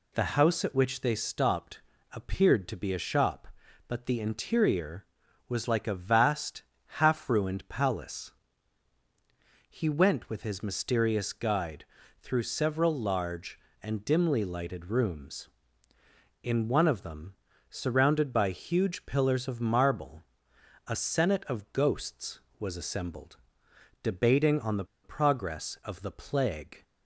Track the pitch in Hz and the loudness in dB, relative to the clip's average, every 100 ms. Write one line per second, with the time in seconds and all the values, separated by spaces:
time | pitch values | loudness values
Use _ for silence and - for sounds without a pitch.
0 | _ - 95 143 156 - - 135 131 - | _ -2 0 4 4 4 0 2 0 0
1 | 127 110 - - 131 87 _ - _ _ | -2 -2 -4 0 2 0 _ -20 _ _
2 | _ - - - 190 117 92 98 98 92 | _ -14 -4 4 6 6 2 -6 -2 -2
3 | - 147 117 71 - - - - - 120 | 0 2 2 -2 -16 -20 -20 -20 -8 -6
4 | - 120 107 113 - 233 190 95 76 87 | -2 -2 -2 -4 -2 2 4 2 -2 -12
5 | _ _ _ _ _ 120 113 113 110 92 | _ _ _ _ _ -4 0 0 0 -6
6 | 92 113 131 147 - - _ _ _ - | 4 6 6 2 -8 -14 _ _ _ 2
7 | 156 160 - 113 95 95 - - 135 92 | 2 2 0 0 2 -4 -6 -2 0 0
8 | - - - _ _ _ _ _ _ _ | -8 -14 -14 _ _ _ _ _ _ _
9 | _ _ _ _ _ _ _ - 156 147 | _ _ _ _ _ _ _ -4 -2 4
10 | 190 147 - 107 110 95 101 - - 120 | 2 2 -4 -6 -6 -4 -4 -6 -2 2
11 | 113 107 101 - 113 101 85 78 - _ | 2 0 -2 -4 -2 -2 -2 -10 -18 _
12 | - _ - 127 110 - 156 156 165 151 | -20 _ -2 -2 -2 -2 -2 2 0 0
13 | 104 95 87 85 - - _ _ 107 107 | 0 0 -2 -6 -10 -18 _ _ -6 -4
14 | - 160 170 127 95 87 87 90 87 120 | 2 2 4 2 0 -4 -6 -8 -2 0
15 | 110 78 71 - - _ _ _ _ _ | 0 -2 -10 -16 -16 _ _ _ _ _
16 | _ _ _ _ 120 117 110 135 170 104 | _ _ _ _ -2 -2 2 2 2 0
17 | 85 78 87 - _ _ _ - 131 123 | -6 -10 -12 -18 _ _ _ -6 0 4
18 | 139 151 143 117 98 92 - 175 190 - | 4 4 2 2 2 -2 -2 0 0 -4
19 | - 139 135 131 127 120 117 117 139 110 | -4 0 2 0 -2 -2 0 4 2 0
20 | - 85 _ _ _ _ - - - 113 | -8 -16 _ _ _ _ -20 -20 -6 -6
21 | - - 175 196 - 113 104 - 143 98 | -2 0 2 2 -2 -6 -4 0 2 0
22 | - _ - - _ _ 101 87 - 101 | -6 _ -14 -14 _ _ -6 -6 -6 -4
23 | 90 80 - - _ _ _ - - _ | -6 -8 -14 -20 _ _ _ -20 -20 _
24 | 117 95 120 139 151 147 110 101 95 _ | -6 2 4 4 4 2 0 -2 -4 _
25 | - - 147 131 92 78 - - - 95 | -18 0 2 2 -4 -6 -10 -10 -12 -8
26 | 101 - - 143 123 78 69 - _ _ | -10 -10 -4 -2 -2 -4 -12 -20 _ _